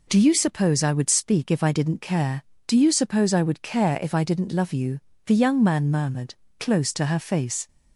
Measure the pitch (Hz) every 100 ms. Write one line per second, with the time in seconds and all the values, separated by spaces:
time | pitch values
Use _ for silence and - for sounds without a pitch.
0 | _ 196 254 330 - - 190 147 151 147
1 | 143 - - 202 - 165 160 156 151 165
2 | - 180 135 139 _ - - 233 302 -
3 | 262 214 202 185 160 156 - 233 190 143
4 | 160 165 160 175 185 175 180 135 127 135
5 | _ _ - 214 247 269 202 156 143 151
6 | 143 127 123 - - _ - 196 131 -
7 | 147 165 - 170 123 - - _ _